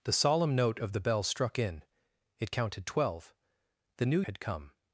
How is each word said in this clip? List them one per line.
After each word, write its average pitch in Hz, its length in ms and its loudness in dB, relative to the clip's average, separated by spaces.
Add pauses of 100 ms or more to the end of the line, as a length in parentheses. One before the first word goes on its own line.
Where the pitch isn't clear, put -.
The 107 100 0
solemn 151 420 4
note 120 240 2
of 101 140 -4
the 110 60 0
bell 107 220 2
struck - 380 -2
in. 90 240 -2 (560)
It 107 100 -2
counted 107 380 -4
twelve. 98 480 -2 (640)
The 123 100 0
new 156 140 2
had 107 180 -6
come. 78 320 -6 (220)